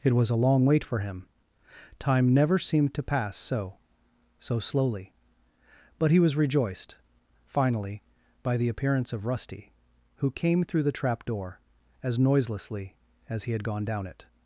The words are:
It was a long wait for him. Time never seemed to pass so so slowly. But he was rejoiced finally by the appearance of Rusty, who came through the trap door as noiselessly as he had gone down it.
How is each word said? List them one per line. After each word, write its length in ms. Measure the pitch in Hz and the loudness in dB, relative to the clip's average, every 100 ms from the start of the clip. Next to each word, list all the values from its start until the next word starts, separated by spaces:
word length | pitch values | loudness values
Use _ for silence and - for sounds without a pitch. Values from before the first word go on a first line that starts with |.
It 120 | 135 | 4
was 160 | 120 110 | 4 2
a 40 | |
long 300 | 117 127 135 | 2 4 4
wait 180 | 131 151 | 4 2
for 160 | - 117 | 0 -6
him. 260 | 101 92 - _ _ _ _ - - - | -6 -10 -16 _ _ _ _ -20 -20 -6
Time 340 | - 127 127 | 0 2 4
never 240 | 135 151 185 | 4 4 2
seemed 360 | - 156 143 | 2 2 2
to 80 | - | -2
pass 340 | - 143 104 - | -4 -4 -4 -8
so 380 | - 117 95 - _ _ _ _ _ _ | -4 -4 -4 -12 _ _ _ _ _ _
so 180 | - 120 | -4 -4
slowly. 560 | - 139 135 104 95 _ _ _ _ _ _ - _ _ | -2 0 0 -2 -10 _ _ _ _ _ _ -20 _ _
But 100 | 156 | 4
he 80 | 175 | 6
was 180 | 170 | 4
rejoiced 600 | 143 143 143 110 90 - - _ _ _ _ | 2 0 0 -2 -6 -12 -14 _ _ _ _
finally 560 | _ 143 131 117 98 104 _ _ _ _ | _ 0 0 0 -4 -10 _ _ _ _
by 160 | 127 120 | -2 0
the 120 | 120 | -2
appearance 440 | 113 139 135 123 | -2 -2 0 -2
of 140 | 110 107 | -6 -4
Rusty, 440 | 123 - 98 - _ _ _ _ _ | -6 -8 -14 -18 _ _ _ _ _
who 140 | 139 | -4
came 320 | - 170 170 | 0 0 2
through 200 | 175 165 | 2 0
the 80 | 143 | 0
trap 340 | - 131 117 | -2 -4 -4
door 340 | - 107 92 - _ _ _ _ | -4 -6 -8 -14 _ _ _ _
as 160 | 131 120 | -4 2
noiselessly 760 | 131 139 120 104 - 104 98 _ _ _ - | 4 4 0 -6 -8 -10 -10 _ _ _ -8
as 140 | 113 | -8
he 80 | 123 | -4
had 120 | 113 | -4
gone 220 | 110 107 | -4 -4
down 220 | 107 107 95 | -4 -4 -8
it. 180 | - - _ | -12 -20 _